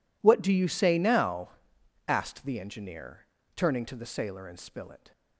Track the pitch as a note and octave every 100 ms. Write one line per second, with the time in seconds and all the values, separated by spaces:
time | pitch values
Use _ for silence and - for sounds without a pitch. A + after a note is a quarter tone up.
0 | _ _ G3+ B3 F#3 F#3 F3+ - F3+ E3+
1 | G3 A#3+ G#2 F2 F2+ - _ _ _ _
2 | - A#2+ - - C#3 A#2 G2 G#2+ G2 E2
3 | B1+ C#2+ _ _ _ - F3 B2+ A#2 B2
4 | A#2 - G#2+ F#2+ F#2 F2+ - - F2+ -
5 | - _ _